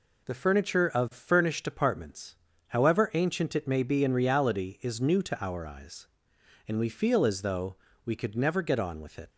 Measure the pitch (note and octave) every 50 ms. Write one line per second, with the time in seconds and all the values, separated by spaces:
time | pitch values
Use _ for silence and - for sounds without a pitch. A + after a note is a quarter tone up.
0 | _ _ _ _ _ - A#2+ - - F#3+ F#3+ G#3 F#3+ - - F3+ F3 E3+ - B2
1 | B2+ A#2 - - - - F3 F3+ E3+ E3 D3 - - - - - D3 C3 G#2 -
2 | E2 D2 - - - - - _ _ _ _ _ _ _ - A#2+ B2+ D3+ E3 F#3+
3 | A3 - - D#3+ F3+ F3 - - E3+ C#3+ - D#3 - C3 C3+ C3 B2+ B2 C#3+ C#3+
4 | C#3 C3 B2+ B2+ B2 B2+ C3 C#3+ C#3 B2 G2+ G2 F#2 F#2 F#2+ _ - A#2+ A2+ A2
5 | B2+ C#3+ F3 G3 F3+ - - - G#2 F#2+ F2+ F2 D#2+ D2+ C#2+ C#2 C#2+ C#2 - -
6 | - _ _ _ _ _ _ _ _ - - _ _ - A2 A2 A#2 A2+ - -
7 | G#3+ A#3 B3+ G#3+ C#3+ A2 G2 G2 G2+ G2+ F#2 F2+ F#2 F#2+ F#2+ _ _ _ _ _
8 | _ A#2 A2+ - - A2 G2+ A2+ C3 D#3 D#3+ F#3+ F3 D3 C#3+ A2+ G2 F2 D#2+ D#2
9 | D#2 D2+ - - D#2+ - _